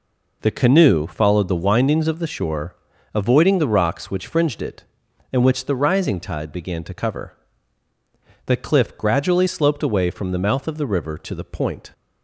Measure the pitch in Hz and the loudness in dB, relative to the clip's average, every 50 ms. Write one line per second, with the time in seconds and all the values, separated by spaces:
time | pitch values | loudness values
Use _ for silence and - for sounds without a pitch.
0 | _ _ _ _ _ _ _ _ - 110 - - - 120 135 160 170 127 92 78 | _ _ _ _ _ _ _ _ -4 -4 0 2 4 6 6 8 8 6 6 4
1 | 78 87 - - 110 104 104 104 101 90 95 85 87 98 104 120 131 139 151 160 | 0 -4 -2 0 2 2 4 2 2 0 -2 0 2 2 2 2 2 2 0 0
2 | 156 160 156 165 170 151 - - 95 80 78 76 76 87 _ _ _ _ _ _ | 0 -2 -4 -4 -6 -8 -6 -6 -4 -4 -2 -4 -6 -8 _ _ _ _ _ _
3 | _ _ - 110 98 110 123 147 165 190 196 180 156 120 107 98 87 85 85 - | _ _ -6 -4 0 4 4 4 4 4 2 2 0 2 2 2 2 2 -2 -6
4 | - - 98 95 - - - 165 170 151 - - 78 69 - - _ _ _ _ | -10 -8 -8 -8 -8 -4 -2 0 0 0 -4 -6 -8 -8 -8 -12 _ _ _ _
5 | _ _ _ _ _ _ - 127 120 131 127 - - - 139 123 139 151 185 196 | _ _ _ _ _ _ 0 2 2 2 2 0 -4 -4 -2 0 0 0 0 0
6 | 185 156 101 85 - - 82 76 78 76 80 90 80 92 87 82 82 - 90 - | 0 -2 -4 -4 -4 -6 -6 -6 -6 -6 -8 -8 -6 -4 -6 -6 -6 -8 -8 -4
7 | - 110 - 62 50 - _ _ _ _ _ _ _ _ _ _ _ _ _ _ | -4 -4 -4 -6 -10 -12 _ _ _ _ _ _ _ _ _ _ _ _ _ _
8 | _ _ _ _ _ _ _ _ _ - 127 123 - - 156 139 117 - - - | _ _ _ _ _ _ _ _ _ -4 -4 -4 -2 2 2 2 2 0 -4 -4
9 | - 107 113 139 139 180 175 180 185 180 - - 151 143 147 - - 131 107 98 | -2 0 0 0 0 0 0 0 0 -2 -2 0 0 0 0 0 -2 -2 0 0
10 | 90 87 - - 98 92 92 90 92 101 120 135 - - 151 156 151 120 101 87 | 0 0 -2 -4 -6 -4 -2 -2 0 0 -2 -2 -4 -6 -6 -4 -4 -2 -2 -2
11 | 69 78 78 78 - - 95 80 85 _ - - 139 120 78 - - - _ _ | -2 -4 -10 -10 -8 -10 -8 -8 -8 _ -6 -4 -4 -4 -4 -6 -14 -20 _ _
12 | _ _ _ _ | _ _ _ _